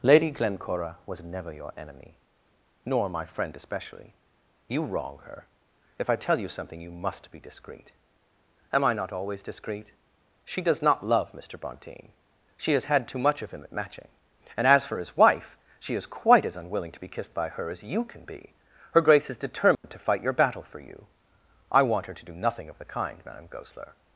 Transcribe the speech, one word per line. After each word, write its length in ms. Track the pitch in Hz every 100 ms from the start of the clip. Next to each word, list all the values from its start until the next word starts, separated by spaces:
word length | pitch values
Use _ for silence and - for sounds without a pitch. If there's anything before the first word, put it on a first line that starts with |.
"Lady 280 | 120 151 160
Glencora 640 | 139 113 95 - 90 82 82
was 160 | - 87
never 320 | 85 92 85
your 200 | 76 73 -
enemy." 400 | 76 71 - - _ _ _ _ _ _
"Nor 220 | - 131 98
my 160 | 85
friend, 320 | 82 - 87
especially." 600 | - - 98 - - - _ _ _ _ _ _
"you 160 | 139
wrong 360 | 143 90 67 69
her. 200 | - - - _ _ _ _ -
If 100 | -
I 60 |
tell 240 | 117 - 151
you 100 | 95
something 320 | - 85 85
you 80 | 85
must 400 | 85 95 - -
be 100 | 76
discreet." 520 | - - - 67 - _ _ _ _ _ _ _ _
"Am 100 | 139
I 100 | 135
not 200 | 110 95
always 300 | 95 98 101
discreet?" 500 | - 101 - 104 107 _ _ _ _ _
"She 160 | - -
does 220 | 175 147
not 240 | 151 143
love 300 | 104 113 -
Mister 200 | - -
Bonteen. 580 | - 71 64 - - - _ _ _ _ _
She 160 | -
has 120 | 139
had 220 | - 147 117
too 120 | 127
much 240 | 135 143
of 80 | 104
him 120 | 76
at 80 | 71
Matching. 360 | 101 98 - - _ _ _ - -
And 80 |
as 220 | 123 139 -
for 100 | 98
his 180 | 87
wife, 400 | - 208 85 - - _ _
she 140 | -
is 140 | 110 -
quite 380 | - 220 233
as 120 | 101 87
unwilling 340 | 87 101 85
to 60 | -
be 80 | 92
kissed 280 | - 101
by 140 | - 82
her 200 | - 85
as 140 | 90
you 200 | 104 185
can 220 | 233 -
be. 300 | 73 80 - _ _ _ -
Her 80 | 165
Grace 280 | 156 151 -
is 80 | 127
determined 540 | 135 - 202 147 -
to 80 | -
fight 240 | - 101
your 100 | 120
battle 300 | 127 135 95
for 160 | - 78
you." 260 | 65 - 101 _ _ _ _ _ _
"I 120 | -
want 240 | 131 104 92
her 80 |
to 100 | 87
do 80 | 87
nothing 360 | 85 113 - 78
of 100 | -
the 60 |
kind, 380 | - 123 90 -
Madame 260 | - 50 82
Goesler." 440 | 64 - - - _ _